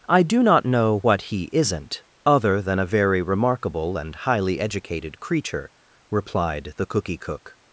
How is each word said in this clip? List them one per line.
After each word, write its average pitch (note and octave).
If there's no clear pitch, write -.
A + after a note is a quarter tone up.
"I F3+
do A3
not F#3+
know A2+
what G#2
he F#2
isn't, G2+
other G#2+
than F#2+
a F#2+
very G2
remarkable F#2+
and D#2
highly G2
educated F2
creature," G#2
replied E2
the F#2+
Cookie F#2+
Cook. -